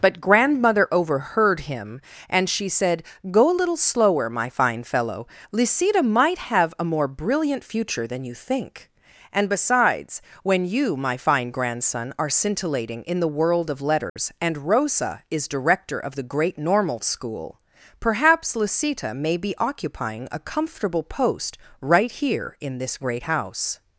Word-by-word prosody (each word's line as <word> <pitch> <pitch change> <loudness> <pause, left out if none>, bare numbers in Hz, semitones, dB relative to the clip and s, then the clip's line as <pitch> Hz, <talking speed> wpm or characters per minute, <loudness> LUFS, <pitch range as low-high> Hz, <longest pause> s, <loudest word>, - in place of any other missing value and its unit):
But 190 -2 +4
grandmother 230 - +5
overheard 175 +4 +2
him 125 -4 -9 0.3
and 185 0 +2
she 200 +1 0
said, 175 -3 +1 0.3
"Go 225 - +6
a 360 - 0
little 345 -2 0
slower, 205 - +3
my 115 +1 -3
fine 120 -2 0
fellow. 115 -1 -3 0.2
Lisita 345 - +2
might 255 +10 +2
have 175 -7 +3
a 170 - -3
more 155 -3 0
brilliant 265 - -2
future 220 - -4
than 125 +2 -8
you 120 - -9
think. 260 - -6 0.4
And 200 +1 +1
besides, 240 +5 +2 0.2
when 185 -2 +2
you, 245 - 0
my 130 -2 -2
fine 125 -1 +1
grandson, 120 0 -2
are 155 - -2
scintillating 140 - -1
in 175 +1 -3
the 165 - +1
world 165 +2 0
of 140 -1 -5
letters 155 +2 -1
and 160 -4 -2
Rosa 255 - +1
is 155 -3 -3
director 145 +8 0
of 140 -1 -9
the 135 - -5
great 150 +7 -2
normal 190 +7 +1
school, - - -5 0.4
perhaps 305 +6 +4
Lisita 250 - -1
may 155 +6 -1
be 195 +1 -4
occupying 130 - -5
a 150 - -6
comfortable 205 - -3
post - - -2 0.2
right 175 - +4
here 280 -5 -3
in 135 -3 -7
this 130 0 -4
great 125 -2 -4
house." 160 -1 -2
170 Hz, 155 wpm, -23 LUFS, 135-225 Hz, 0.4 s, Go